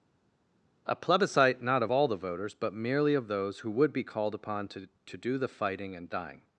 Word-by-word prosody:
A - - +2
plebiscite 140 -9 +5
not 125 0 +2
of 120 - 0
all 140 +3 +5
the - - -2
voters 95 +3 -6
but 110 -2 -4
merely 140 +7 +2
of 130 -6 0
those 100 -1 -3
who 110 - -6
would 145 +7 +3
be 130 - -1
called 105 -1 -3
upon 105 -1 -6
to 95 -1 -13 0.2
to - - -12
do 120 +8 -2
the - - -1
fighting 95 -1 -4
and 85 0 -14
dying. - - -8
110 Hz, 210 wpm, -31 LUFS, 100-130 Hz, 0.2 s, plebiscite